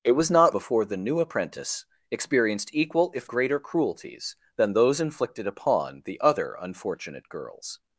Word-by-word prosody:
It 120 Hz, -, +6 dB
was 160 Hz, +5 st, +2 dB
not 170 Hz, 0 st, +7 dB
before 115 Hz, -3 st, 0 dB
the 100 Hz, -, -6 dB
new 145 Hz, -, -2 dB
apprentice 390 Hz, -, -3 dB, 0.2 s
experienced 105 Hz, -5 st, +1 dB
equal 165 Hz, +3 st, +2 dB
if -, -, -8 dB
greater 130 Hz, +4 st, +1 dB
cruelties 165 Hz, +2 st, -4 dB, 0.2 s
than 100 Hz, -, +2 dB
those 125 Hz, +7 st, +5 dB
inflicted 155 Hz, -1 st, -4 dB
upon -, -, -1 dB
the -, -, -10 dB
other 485 Hz, -1 st, +3 dB
unfortunate -, -, -9 dB
girls. -, -, -11 dB
155 Hz, 150 wpm, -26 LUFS, 120-180 Hz, 0.2 s, not